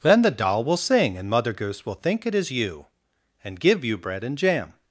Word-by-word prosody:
Then 210 +4 +7
the 220 -3 +5
doll 100 - 0
will 170 +6 +1
sing 175 - +2
and 95 +2 -9
Mother 120 0 +1
Goose 100 0 -8
will - - -5
think 220 +8 -3
it 230 - -2
is 190 -8 0
you, 95 - -4 0.6
and 95 -3 -12
give 210 - +4
you 110 -2 -2
bread 95 +2 -7
and 135 +4 -5
jam." 185 +1 +1
120 Hz, 230 wpm, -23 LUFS, -, 0.6 s, Then